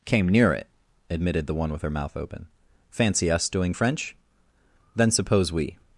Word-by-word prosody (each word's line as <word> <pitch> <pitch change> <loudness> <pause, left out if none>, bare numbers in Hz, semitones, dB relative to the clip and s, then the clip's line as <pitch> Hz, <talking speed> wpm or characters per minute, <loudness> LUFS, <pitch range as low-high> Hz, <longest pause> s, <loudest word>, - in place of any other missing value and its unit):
"Came 110 -8 +2
near 110 +3 +6
it," - - -5 0.4
admitted 85 -1 -1
the 80 - -4
one 80 0 -3
with 75 - -9
her 75 - -3
mouth 70 -1 -6
open. - - -11 0.4
"Fancy 100 -7 +1
us 85 0 +1
doing 90 -2 -2
French!" 125 - -2 0.8
"Then 115 0 +4
suppose 100 -4 +3
we 80 -3 -4
90 Hz, 170 wpm, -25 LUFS, 80-110 Hz, 0.8 s, near